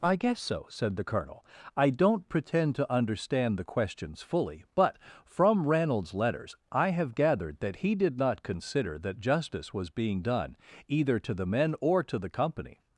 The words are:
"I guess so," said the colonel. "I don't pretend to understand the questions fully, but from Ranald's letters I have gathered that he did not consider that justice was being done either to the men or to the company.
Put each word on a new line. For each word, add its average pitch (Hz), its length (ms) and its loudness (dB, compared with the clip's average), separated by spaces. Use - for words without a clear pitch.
"I 180 120 4
guess 240 260 0
so," - 280 -4
said 104 260 -2
the 98 80 -4
colonel. 85 420 -4
"I 139 140 6
don't 185 360 2
pretend 156 480 0
to 143 160 -2
understand 120 680 0
the 92 40 -4
questions 92 580 -4
fully, 80 520 -4
but - 240 2
from 185 420 4
Ranald's 147 460 2
letters 107 420 -2
I 156 180 2
have 165 240 -2
gathered 113 460 0
that 101 180 -4
he 202 160 0
did 185 240 0
not 127 240 0
consider 87 580 -4
that 95 200 -6
justice 123 540 -2
was 92 160 -4
being 107 320 -2
done 85 360 -2
either 139 320 2
to - 140 -4
the 92 120 -2
men 143 360 0
or 170 240 2
to - 120 -6
the 95 120 -6
company. 107 500 -6